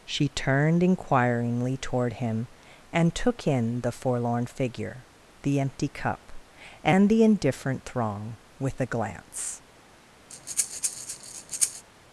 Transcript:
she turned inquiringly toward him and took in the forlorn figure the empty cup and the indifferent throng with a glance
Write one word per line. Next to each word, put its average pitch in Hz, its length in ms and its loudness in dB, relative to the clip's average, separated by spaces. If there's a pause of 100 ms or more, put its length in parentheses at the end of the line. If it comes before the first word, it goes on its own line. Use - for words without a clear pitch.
she - 240 0
turned 151 540 2
inquiringly 123 920 2
toward 123 360 -2
him 110 340 -4 (440)
and 170 240 2
took - 320 0
in 120 340 0
the 120 100 -2
forlorn 120 540 -2
figure 120 600 -6 (380)
the 139 160 0
empty 139 300 -2
cup - 440 -6 (500)
and 190 260 6
the 226 140 6
indifferent 143 640 2
throng 110 520 -4 (220)
with 135 220 -4
a 131 40 2
glance - 760 -8 (2500)